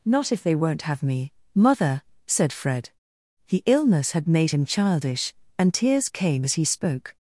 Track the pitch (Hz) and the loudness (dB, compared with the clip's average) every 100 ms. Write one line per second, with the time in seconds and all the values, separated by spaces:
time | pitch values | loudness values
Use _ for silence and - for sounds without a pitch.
0 | 220 269 277 226 175 156 160 151 156 143 | 0 0 0 -2 0 0 0 -2 -4 -4
1 | 139 131 131 _ _ 202 240 277 156 135 | -2 -4 -6 _ _ 4 4 4 0 -2
2 | _ - - - 151 - 143 123 - _ | _ -20 -6 0 0 0 -4 -4 -6 _
3 | _ _ _ _ _ 185 - 277 294 160 | _ _ _ _ _ -2 2 2 4 2
4 | 139 170 156 165 160 143 143 - 202 165 | 0 -2 0 2 2 0 -2 0 0 0
5 | 135 127 - - - - 185 - 247 277 | -2 -4 -8 -12 -14 0 0 2 0 0
6 | - - 185 135 131 - 156 - 180 127 | -2 -2 -2 0 -2 -2 -2 -2 -4 -4
7 | - _ _ | -10 _ _